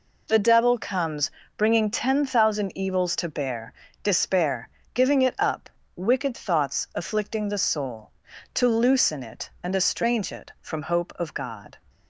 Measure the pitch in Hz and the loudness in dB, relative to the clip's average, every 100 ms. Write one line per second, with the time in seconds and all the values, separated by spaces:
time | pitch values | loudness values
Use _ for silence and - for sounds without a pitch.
0 | _ _ - 220 220 226 240 240 - 190 | _ _ 0 2 6 6 6 2 -2 -2
1 | 160 151 - - - - 220 226 214 - | -2 -2 -6 -8 -20 -2 2 2 2 -2
2 | 240 277 277 240 220 208 202 - 190 185 | 0 0 2 2 2 2 -4 -2 -2 0
3 | 180 - 165 156 135 120 113 - - _ | 0 -2 -6 -4 -4 -4 -8 -18 -20 _
4 | 208 185 - 185 156 123 - _ _ - | -2 -2 0 0 2 -2 -8 _ _ 0
5 | 254 285 262 - 160 131 - _ _ - | 2 4 2 2 -2 -2 -10 _ _ -4
6 | 190 262 277 240 - 165 139 - - - | 0 0 0 -6 0 0 0 -4 -6 -8
7 | - 214 208 220 208 202 - 156 135 113 | -2 -4 -2 -4 -4 -2 -2 -2 -4 -6
8 | 107 _ _ - - - 247 226 240 262 | -14 _ _ -20 -12 0 2 4 4 4
9 | - 143 120 - - - 180 190 - - | 0 -2 -8 -12 -14 -8 -2 0 -2 0
10 | 233 240 - 113 - - - 156 147 170 | 0 0 -4 -10 -14 -20 -8 -6 0 -2
11 | 175 - 165 - 127 107 160 - _ _ | -2 -6 -6 -4 -8 -8 -14 -20 _ _